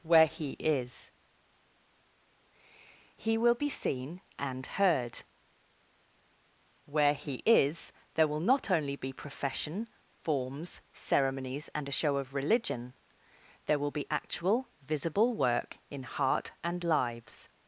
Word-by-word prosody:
Where 160 Hz, -1 st, +8 dB
He 155 Hz, -2 st, -5 dB
is. 130 Hz, -5 st, 0 dB, 2.0 s
He 225 Hz, 0 st, 0 dB
will 240 Hz, +1 st, +5 dB
be 290 Hz, +4 st, -1 dB
seen 145 Hz, -, -2 dB, 0.2 s
and 130 Hz, -2 st, -3 dB
heard. 155 Hz, -12 st, +1 dB, 1.6 s
Where 145 Hz, 0 st, +3 dB
He 140 Hz, -2 st, -6 dB
is, 165 Hz, -8 st, +4 dB, 0.2 s
there 160 Hz, -1 st, +5 dB
will 150 Hz, 0 st, -2 dB
not 250 Hz, -, +3 dB
only 145 Hz, -6 st, +2 dB
be 135 Hz, -1 st, -5 dB
profession, 150 Hz, -, -4 dB, 0.4 s
forms, 140 Hz, +2 st, 0 dB
ceremonies, 135 Hz, +1 st, 0 dB
and 150 Hz, -2 st, -2 dB
a -, -, -5 dB
show 140 Hz, +1 st, +2 dB
of 135 Hz, -1 st, -4 dB
religion. 140 Hz, -, 0 dB, 0.7 s
There 150 Hz, -, +3 dB
will 145 Hz, 0 st, -1 dB
be 150 Hz, -1 st, -4 dB
actual, 190 Hz, -, 0 dB
visible 165 Hz, -, +1 dB
work 125 Hz, -, 0 dB
in 135 Hz, -3 st, -7 dB
heart 135 Hz, +2 st, 0 dB
and 175 Hz, +1 st, -2 dB
lives. 120 Hz, -8 st, +1 dB
150 Hz, 120 wpm, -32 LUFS, 135-170 Hz, 2.0 s, Where